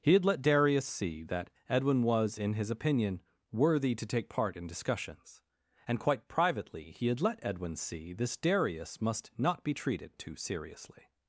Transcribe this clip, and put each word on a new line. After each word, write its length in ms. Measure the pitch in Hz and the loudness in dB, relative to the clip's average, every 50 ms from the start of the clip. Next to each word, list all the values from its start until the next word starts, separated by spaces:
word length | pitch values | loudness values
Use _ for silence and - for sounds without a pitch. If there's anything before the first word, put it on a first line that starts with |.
He 120 | - 147 180 | 6 6 6
had 120 | 202 175 | 6 6
let 160 | 196 196 143 | 4 0 4
Darius 460 | 127 151 147 147 143 143 143 135 131 | 4 4 6 6 6 6 4 2 0
see 340 | - - - 107 87 78 78 82 | -2 -6 -4 -4 -4 -4 -6 -6
that 280 | 87 92 87 87 - _ _ _ - | -4 -4 -4 -4 -6 _ _ _ 0
Edwin 320 | 117 131 135 139 135 127 | 0 2 4 4 4 4
was 380 | 120 117 117 113 110 107 - 107 | 4 4 4 4 2 0 0 -2
in 140 | 104 104 107 | -2 0 0
his 180 | 110 107 104 | 0 -2 -2
opinion 500 | 117 113 - 156 147 123 110 101 95 87 _ _ _ _ _ _ | -4 -2 0 0 2 2 2 0 -2 -6 _ _ _ _ _ _
worthy 420 | - 107 139 165 160 147 135 131 120 | 0 2 4 4 4 2 2 0 0
to 120 | - 117 | -2 -4
take 240 | 104 - 117 110 _ | -2 -2 -2 -2 _
part 260 | - - 113 98 87 | -2 -2 -2 -2 -2
in 100 | 87 87 | -6 -8
discussions, 760 | 85 85 - - - 123 104 - - 76 - _ - - - _ _ _ _ _ _ _ _ _ | -8 -10 -6 -2 -2 -2 -2 -4 -10 -12 -16 _ -20 -20 -20 _ _ _ _ _ _ _ _ _
and 140 | - 120 113 | -4 -4 0
quite 280 | - 147 143 120 _ _ | 2 0 0 0 _ _
privately 640 | - - 170 180 147 110 - - - 82 78 80 | 0 2 2 2 2 -2 -6 -8 -12 -14 -12 -14
he 180 | 78 - 120 120 | -6 -2 0 0
had 120 | 123 123 | 0 2
let 240 | 160 220 233 - - | 0 -2 -2 -2 -4
Edwin 320 | 113 95 87 90 85 80 | -6 -4 -4 -4 -6 -6
see 380 | - - - 107 101 82 87 90 | -6 -8 -8 -8 -8 -8 -10 -6
this 240 | 101 123 117 - - | -4 -4 -4 -4 -2
Darius 640 | - 165 190 202 156 104 85 78 80 - - - | 0 0 2 2 0 0 -2 -6 -10 -12 -6 -2
must 280 | 110 113 110 - - - _ | -2 -2 -2 -2 -8 -12 _
not 260 | - 123 165 180 - | -2 -2 -2 -2 -2
be 120 | _ 147 143 | _ -6 -6
treated 440 | - - 139 107 76 82 80 _ - | -2 -2 -2 -2 -2 -6 -14 _ -16
too 180 | - 82 78 | -14 -14 -12
seriously. 760 | - - - 95 80 78 80 78 - - - - - - _ _ _ _ | -12 -6 -6 -6 -6 -6 -10 -14 -16 -18 -18 -20 -20 -20 _ _ _ _